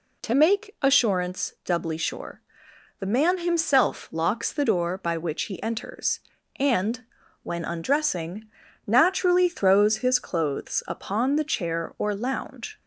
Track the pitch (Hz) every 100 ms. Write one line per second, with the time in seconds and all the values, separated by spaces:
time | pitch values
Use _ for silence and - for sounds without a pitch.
0 | _ _ - 269 320 403 - _ 269 -
1 | 220 185 180 185 - _ - 170 165 160
2 | - - - - _ _ - - _ _
3 | 190 240 320 370 339 339 - 269 160 -
4 | - 165 165 220 - - 262 180 170 185
5 | 170 165 165 - - 190 226 226 - -
6 | - - _ _ _ _ 285 196 202 240
7 | - _ _ _ 175 170 - 165 165 294
8 | 302 175 165 202 - _ - _ - 233
9 | 349 370 359 359 359 - 190 202 208 -
10 | 247 247 - 165 151 139 - - - 175
11 | - 185 254 294 294 - 170 165 165 -
12 | 208 202 240 233 - - - -